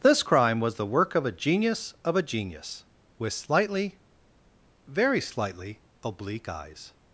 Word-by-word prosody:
This 280 +2 +7
crime 115 - +4
was 115 -1 0
the 105 -2 -4
work 165 - +3
of 165 -5 +2
a 125 - 0
genius 220 - 0
of 165 - +1
a 190 - +4
genius 100 - -7 0.3
with 110 -2 -3
slightly, 195 +4 0 0.9
very 270 +1 +3
slightly, 100 -1 -6 0.2
oblique 110 0 -7
eyes. 75 -1 -12
115 Hz, 145 wpm, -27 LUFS, -, 0.9 s, This